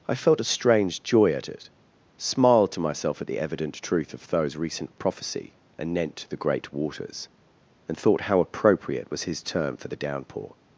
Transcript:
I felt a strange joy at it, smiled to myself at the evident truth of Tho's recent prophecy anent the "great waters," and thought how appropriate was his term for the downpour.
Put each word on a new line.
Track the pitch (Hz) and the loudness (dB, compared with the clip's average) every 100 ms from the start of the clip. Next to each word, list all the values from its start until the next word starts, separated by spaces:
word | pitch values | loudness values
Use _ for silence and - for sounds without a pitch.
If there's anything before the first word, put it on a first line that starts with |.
| - | -4
I | |
felt | 127 - 156 | 0 4 2
a | |
strange | 113 - 123 110 95 - | 0 0 4 4 2 -4
joy | - 113 98 | 2 6 6
at | 69 - | 4 -6
it, | - - _ _ _ _ _ | -14 -16 _ _ _ _ _
smiled | - - 127 117 98 | -6 4 6 6 4
to | - | 0
myself | 80 73 80 71 | -4 -2 -4 -4
at | - | -6
the | - | -4
evident | 78 78 76 | -4 -4 -6
truth | - - 87 71 | -6 -2 0 -2
of | 73 - | -10 -2
Tho's | 85 76 | 0 0
recent | 76 80 - - _ | -2 -6 -6 -10 _
prophecy | 95 - - - - _ _ - | -4 -4 -10 -10 -10 _ _ -8
anent | 82 85 80 - - | -4 -2 -2 -6 -12
the | 73 | -4
"great | 76 65 - | -2 -2 -4
waters," | 69 76 69 50 - - _ _ _ _ _ - | -6 -6 -6 -12 -12 -16 _ _ _ _ _ -10
and | 80 | 2
thought | 113 92 | 4 4
how | - 95 | 2 2
appropriate | 82 - 107 92 - 65 - | 2 2 4 4 0 -8 -6
was | 76 | -8
his | - 82 | -6 -8
term | - 90 73 62 | -4 -4 -4 -6
for | 65 | -12
the | |
downpour. | 73 71 69 65 53 50 - _ | -8 -6 -6 -8 -12 -12 -18 _